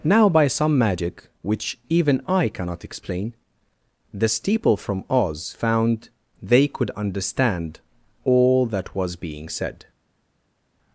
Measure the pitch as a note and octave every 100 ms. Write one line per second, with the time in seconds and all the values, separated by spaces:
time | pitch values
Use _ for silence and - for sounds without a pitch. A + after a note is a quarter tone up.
0 | D3+ G#3+ G#3 D#3+ D3 - D#3 C#3+ A2+ F2+
1 | F2 - _ _ G2 A2 - - _ E3
2 | D3 C3 - F#3 C#3+ - F2 F2 - -
3 | - F2+ G#2+ - _ _ _ _ _ _
4 | _ G2+ G#2+ - - A3 C3+ G2+ - F#2+
5 | - C3 F#2 D#2 - - A2+ A2+ A2+ A2+
6 | - _ _ _ G2 B2 C#3+ - A2+ -
7 | G#2 F#2+ - - B2+ F2+ E2 - _ _
8 | _ _ - B2+ B2+ C3 A#2+ G#2 - F#2+
9 | F#2 F2 E2 D2+ D#2+ - D2+ - - _
10 | _ _ _ _ _ _ _ _ _